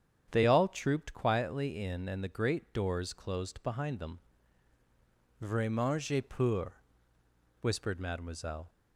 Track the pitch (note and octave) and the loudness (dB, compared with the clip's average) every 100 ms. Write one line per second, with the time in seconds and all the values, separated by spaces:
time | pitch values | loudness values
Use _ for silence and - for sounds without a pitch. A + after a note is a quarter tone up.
0 | _ _ _ A#2 A2+ C#3 F#3+ - - D3 | _ _ _ 4 8 8 6 0 0 0
1 | - - A#2 A2+ A#2 C3 C#3 F2+ F#2+ F2 | -2 0 2 4 2 -2 -4 -4 -4 -2
2 | F#2 F#2+ F#2+ - A2+ E3+ - A2+ F#2+ F2 | -4 -4 -4 0 0 0 -4 -2 0 0
3 | F2+ - - F#2 F#2+ - C3 A2+ D3 A#2 | -2 -8 -4 -4 -4 -6 -6 -4 -6 -6
4 | D#2+ F2 _ _ _ _ _ _ _ _ | -8 -10 _ _ _ _ _ _ _ _
5 | _ _ _ _ G#2+ A2+ A2 A2+ B2 D#3 | _ _ _ _ -4 -2 0 0 0 -2
6 | C#3+ C#3 - - B2 G#2 E2 - _ _ | 0 -2 -2 0 2 2 -2 -10 _ _
7 | _ _ _ _ _ _ A#2+ G#2 A2 F2+ | _ _ _ _ _ _ -2 -2 -4 -4
8 | F2+ E2+ E2+ D#2+ E2 D#2 D#2+ _ _ | -4 -4 -6 -8 -8 -8 -12 _ _